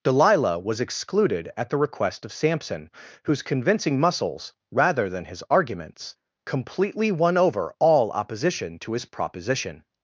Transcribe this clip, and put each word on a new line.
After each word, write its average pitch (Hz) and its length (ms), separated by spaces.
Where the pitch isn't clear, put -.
Delilah 135 540
was 101 240
excluded 117 720
at 117 140
the 147 80
request 143 480
of 110 80
Samson, 110 560
whose 147 180
convincing 143 560
muscles, 135 540
rather 127 400
than 90 140
his - 220
arguments, - 680
completely 202 680
won 170 260
over 117 420
all 147 320
opposition 104 680
to 113 160
his 123 100
proposition. 90 800